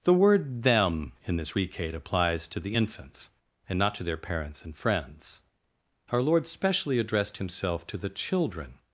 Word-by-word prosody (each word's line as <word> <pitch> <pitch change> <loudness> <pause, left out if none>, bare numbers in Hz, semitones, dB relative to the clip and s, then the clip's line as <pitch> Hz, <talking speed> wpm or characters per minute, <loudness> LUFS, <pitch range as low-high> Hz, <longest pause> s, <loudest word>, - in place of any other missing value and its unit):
The 180 - +7
word" 180 - +4
them" 90 - +4 0.2
in 90 - -1
this 80 0 -4
recate 90 -4 -2
applies 85 +1 0
to 85 - -6
the 105 +4 -2
infants, 110 -2 -3 0.4
and 90 -1 -1
not 100 +1 +2
to 100 - -7
their 85 -2 -3
parents 80 -2 -6
and 80 -1 -12
friends. - - -3 0.7
Our 120 0 +2
Lord 160 +5 +3
specially 165 -6 +1
addressed 105 -2 0
Himself 90 -3 -3
to - - -6
the 100 - -5
children. 95 - -3
100 Hz, 170 wpm, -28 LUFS, 85-120 Hz, 0.7 s, The